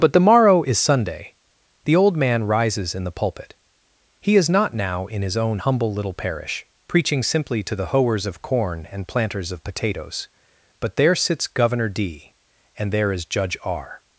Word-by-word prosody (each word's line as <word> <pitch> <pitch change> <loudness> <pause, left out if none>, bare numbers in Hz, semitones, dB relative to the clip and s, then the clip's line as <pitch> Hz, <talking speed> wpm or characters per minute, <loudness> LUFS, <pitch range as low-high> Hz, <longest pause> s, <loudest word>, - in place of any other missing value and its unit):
But 160 - +5
the 180 - +8
morrow 205 -3 +8
is 130 -7 +1
Sunday. 135 -7 0 0.5
The 155 - +4
old 190 -1 +5
man 120 -6 +1
rises 105 -4 0
in 95 - -6
the 90 - -5
pulpit. - - -6 0.7
He 205 +1 +2
is 185 -5 +5
not 195 - +3
now 95 -4 -3
in 105 +1 -7
his 95 +1 -3
own 110 -2 -1
humble 115 +1 0
little 100 -2 -5
parish, - - -6 0.2
preaching 150 -6 +2
simply 125 -6 -1
to 110 - -5
the 95 - -4
hoers 120 -7 +1
of 90 -4 -8
corn 90 -11 -3
and 95 -2 -9
planters 100 -7 -3
of 90 -3 -9
potatoes, - - -5 0.5
but - - -5
there 160 +6 +5
sits 170 -3 +1
Governor 120 -2 0
D., 95 -7 -7 0.4
and 105 -1 -4
there 105 -2 +1
is 90 -3 -5
Judge 95 +1 -2
R. - - -7
110 Hz, 180 wpm, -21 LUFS, 95-140 Hz, 0.7 s, the